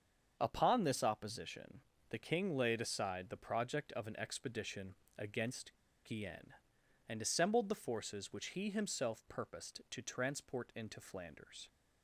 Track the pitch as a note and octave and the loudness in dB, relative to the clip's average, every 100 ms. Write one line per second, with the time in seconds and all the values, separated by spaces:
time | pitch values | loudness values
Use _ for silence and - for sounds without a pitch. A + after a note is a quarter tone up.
0 | _ _ _ _ B2+ - E3+ B3 D#3+ B2+ | _ _ _ _ 0 6 6 8 6 4
1 | A#2+ G#2+ G#2+ G#2+ E2 - - - - _ | 4 2 -4 -4 -6 -8 -12 -16 -20 _
2 | - A#2 - E3 G3+ C#3 A#2+ A2+ A2+ - | -8 -8 0 2 2 4 4 4 2 2
3 | G2+ F#2 F#2 G2+ - A2+ B2 D3 - - | 0 0 -4 -8 0 0 2 -2 -2 -4
4 | A2+ - A2 - B2+ A2+ G2 G2+ F#2+ - | -4 -4 -4 -4 -4 -2 -4 -4 -8 -10
5 | - - G#2+ A#2 A2+ - - _ _ _ | -16 -8 -4 0 0 -2 -12 _ _ _
6 | - A2 G2 D#2 - - _ _ _ _ | -6 -4 -4 -8 -14 -20 _ _ _ _
7 | - A2 G#2+ - F3+ A#3 G3+ G#3 - A2+ | -6 -2 0 4 6 6 4 -2 0 -2
8 | - G2+ - G2+ - F3+ G#3 G3+ G3+ - | -2 -6 -6 -6 -4 -2 0 0 0 2
9 | B2 A2 _ - C#3+ E2 - - - - | 0 0 _ -6 -6 -6 -10 -12 -8 -8
10 | - - B2+ D3 - B2 A#2 - A2 - | -6 0 0 0 -2 -4 -2 -6 -6 -8
11 | - F#2+ E2+ - - - - _ _ _ | -8 -8 -8 -12 -16 -14 -16 _ _ _